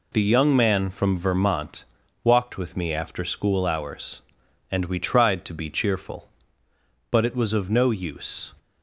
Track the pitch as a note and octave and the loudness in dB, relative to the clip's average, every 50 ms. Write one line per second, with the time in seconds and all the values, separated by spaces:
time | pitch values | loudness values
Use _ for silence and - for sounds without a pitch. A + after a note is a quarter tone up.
0 | _ _ - A2 G2+ G#2 A2+ B2 C#3+ D3+ C#3 B2+ A#2 A2+ G#2 G2 G2 F#2+ - - | _ _ 0 0 2 4 4 4 4 4 4 4 4 4 4 2 0 -2 -2 0
1 | G#2 G2 F#2+ F2 F2 F#2+ F2+ F#2 G2 G2+ F2+ D2+ D2+ - - - - _ _ _ | 0 0 0 0 0 0 2 2 2 2 0 -2 -4 -6 -8 -10 -10 _ _ _
2 | _ _ _ _ _ A#2 A#2+ B2 A#2 - - - F2+ E2 - F#2 F2 E2 D#2 D#2 | _ _ _ _ _ 4 4 4 2 -2 -8 -8 -8 -6 -4 -4 -2 -2 -2 -4
3 | D#2+ - - - F2 - - - - G2+ G2 F#2+ F#2 F2 E2 D#2+ D2 C#2+ - - | -4 -6 -6 -6 -6 -6 -6 -2 0 0 0 2 0 0 -2 -2 -4 -8 -10 -12
4 | - - - - _ _ _ _ _ _ _ _ _ _ F#2+ F#2+ F2 F2 F#2 F2 | -12 -14 -14 -16 _ _ _ _ _ _ _ _ _ _ -4 -4 -2 -2 -4 -4
5 | - - - B2 A#2+ A2 G2 F2+ - - F2 D#2 E2 D2+ - - - G2+ F#2+ F2+ | -4 0 2 2 4 2 0 -2 -6 -10 -8 -8 -8 -6 -6 -2 -2 -2 -2 -2
6 | - - - - - _ _ _ _ _ _ _ _ _ _ _ _ _ _ _ | -6 -12 -12 -12 -14 _ _ _ _ _ _ _ _ _ _ _ _ _ _ _
7 | _ _ - A2+ A2 A#2+ A#2+ B2 A#2+ G2+ A2 G#2+ F#2+ F2+ G#2+ A#2+ B2+ B2+ A2+ F#2 | _ _ 2 2 2 2 0 -2 -2 0 0 -2 0 2 2 2 2 2 0 -2
8 | F#2 D#2+ D2 D2 - - - - - - - _ _ _ _ _ | -6 -8 -8 -8 -10 -8 -8 -8 -10 -14 -18 _ _ _ _ _